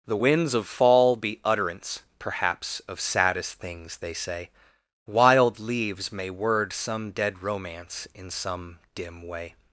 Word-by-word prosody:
The - - -1
winds 145 +5 +3
of 110 -5 0
fall 125 +1 +6
be 110 -1 -5
utterance, 105 -6 -2 0.2
Perhaps, - - -3
of - - -10
saddest 90 0 +1
things 85 -2 -11
they 85 - -9
say; 85 +1 -7 0.6
Wild 125 +2 +6
leaves 105 -4 -4
may 95 -2 -7
word 105 +1 0
some 110 -1 -5
dead 95 -1 -3
romance 90 -4 -7
In 95 -1 -16
some 90 -1 -7 0.2
dim 85 0 -11
way. 85 -1 -10
100 Hz, 140 wpm, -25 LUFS, 90-115 Hz, 0.6 s, fall